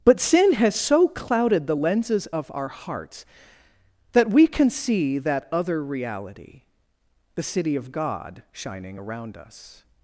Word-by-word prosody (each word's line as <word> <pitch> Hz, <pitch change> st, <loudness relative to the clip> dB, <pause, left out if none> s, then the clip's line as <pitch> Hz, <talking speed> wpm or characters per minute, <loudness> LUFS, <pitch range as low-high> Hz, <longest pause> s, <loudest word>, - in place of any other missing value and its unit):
But 245 Hz, +1 st, +7 dB
sin 365 Hz, +3 st, +5 dB
has 220 Hz, -7 st, +2 dB
so 290 Hz, +11 st, +4 dB
clouded 235 Hz, -, -1 dB
the 155 Hz, -, 0 dB
lenses 200 Hz, +7 st, -1 dB
of 155 Hz, -3 st, -7 dB
our 135 Hz, -1 st, -6 dB
hearts -, -, -12 dB, 0.9 s
that 235 Hz, -2 st, +5 dB
we 305 Hz, +9 st, +7 dB
can 295 Hz, -4 st, +2 dB
see 215 Hz, -, -2 dB
that 140 Hz, -1 st, -3 dB
other 170 Hz, -2 st, -2 dB
reality, 115 Hz, -8 st, -10 dB, 0.7 s
the -, -, -5 dB
City 160 Hz, -5 st, -3 dB
of 130 Hz, -2 st, -8 dB
God, 155 Hz, +1 st, -7 dB
shining 95 Hz, 0 st, -12 dB
around 110 Hz, +2 st, -12 dB
us. -, -, -21 dB
165 Hz, 145 wpm, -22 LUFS, -, 0.9 s, But